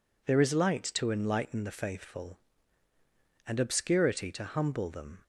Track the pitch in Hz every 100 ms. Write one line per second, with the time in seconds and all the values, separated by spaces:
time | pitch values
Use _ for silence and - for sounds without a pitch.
0 | _ _ - 135 139 151 185 147 - -
1 | 117 107 107 107 - 113 104 - 104 92
2 | - 90 90 87 _ _ _ _ _ _
3 | _ _ _ _ - 117 127 - - 175
4 | 156 - 92 - 101 156 151 131 90 82
5 | 73 92